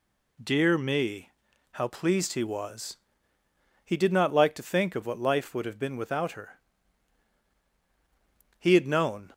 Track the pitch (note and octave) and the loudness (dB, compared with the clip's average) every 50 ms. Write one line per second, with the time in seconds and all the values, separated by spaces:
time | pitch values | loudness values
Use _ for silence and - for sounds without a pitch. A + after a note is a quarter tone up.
0 | _ _ _ _ _ _ _ - A#2 - C3+ D3 D#3+ E3+ E3+ D#3 C3+ C3 C#3 D3 | _ _ _ _ _ _ _ -18 -4 0 2 4 4 4 2 2 0 -2 0 0
1 | C3+ G#2+ G#2 G2 - _ _ _ _ _ _ _ _ _ - - B2 A#2+ - - | 0 -2 -4 -8 -16 _ _ _ _ _ _ _ _ _ -6 -6 -6 -6 -6 -4
2 | - E3 F#3+ F#3+ F3 - - C3 A#2 G#2+ G#2 G2+ G#2 G2+ G#2 A2+ - - - _ | -2 0 0 0 -2 -4 -4 -4 -4 -2 -4 -6 -6 -8 -10 -14 -14 -14 -16 _
3 | _ _ _ _ _ _ _ _ _ _ _ _ _ _ _ _ _ - F3 D3 | _ _ _ _ _ _ _ _ _ _ _ _ _ _ _ _ _ -6 -2 0
4 | F#3 F#3+ F3+ F#3+ F3 D3 C#3 D3+ D3+ D#3 - - - - - F3+ G3+ F#3 - B2 | 2 2 4 4 2 4 6 6 6 6 4 -6 -10 -2 0 0 0 0 -4 -6
5 | A2 A#2 A#2+ A#2 A#2+ C3 C#3 C#3+ C#3 - - B2 A2+ A#2 G#2+ G#2 C3+ C3+ C3+ A#2 | -4 -4 -6 -2 0 0 0 0 -2 -4 -6 -6 -6 -6 -6 -6 -8 -8 -6 -8
6 | A2+ - C#3 D3+ E3+ E3 - A2 G2+ - - _ _ _ _ _ _ _ _ _ | -6 -6 -4 -4 -4 -6 -8 -12 -18 -18 -20 _ _ _ _ _ _ _ _ _
7 | _ _ _ _ _ _ _ _ _ _ _ _ _ _ _ _ _ _ _ _ | _ _ _ _ _ _ _ _ _ _ _ _ _ _ _ _ _ _ _ _
8 | _ _ _ _ _ _ _ _ _ _ _ _ - F3 F3+ F3 C3+ C3+ D3+ D#3+ | _ _ _ _ _ _ _ _ _ _ _ _ 4 6 6 6 6 2 0 0
9 | E3 B2+ G#2 G#2 G2+ F#2 - | 0 0 -4 -8 -16 -18 -20